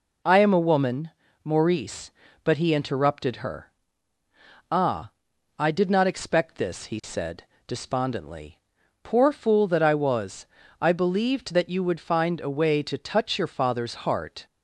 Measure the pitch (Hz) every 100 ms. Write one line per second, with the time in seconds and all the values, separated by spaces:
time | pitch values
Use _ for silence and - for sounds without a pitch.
0 | _ _ 165 190 208 185 165 151 131 127
1 | 165 _ _ _ 151 156 165 175 101 -
2 | - _ _ _ - 147 165 147 - 131
3 | 143 - 135 110 113 76 - _ _ _
4 | _ _ _ _ - - _ 170 175 90
5 | 92 _ _ _ _ - 151 156 190 190
6 | 190 - - 160 165 - 98 85 - 107
7 | - - 82 85 _ _ - 123 - 127
8 | 131 113 73 82 76 _ _ _ _ _
9 | - 226 277 - 220 214 202 165 156 151
10 | 139 120 98 - - _ - _ 160 175
11 | 180 190 240 262 - 170 175 180 180 170
12 | - 170 165 175 143 139 160 151 143 139
13 | - 208 - - 160 - 127 120 117 -
14 | 170 107 80 - - _